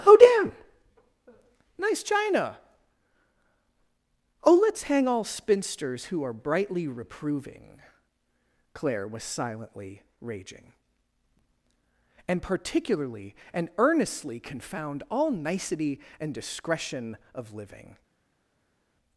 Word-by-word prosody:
"Oh, 410 +1 +15
damn 485 -3 +10 1.3
nice 400 0 -1
china! 415 -1 +1 1.9
Oh, 335 +3 +9
let's 430 -1 +2
hang 280 -2 +2
all 240 -3 +1
spinsters 195 - -3
who 170 -6 -4
are 125 -3 -5
brightly 165 - -2
reproving," 140 +3 -9 0.9
Claire 100 0 -4
was 115 +1 -12
silently 105 -4 -9 0.2
raging. 110 -5 -13 1.5
"And 180 -1 -1
particularly 135 - -3 0.2
and 170 -2 -4
earnestly 250 - +1
confound 145 +2 -10
all 305 +2 0
nicety 155 - -4 0.2
and 155 -3 -7
discretion 115 -2 -6 0.2
of 115 -4 -12
living." 105 -2 -17
155 Hz, 90 wpm, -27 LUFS, -, 1.9 s, Oh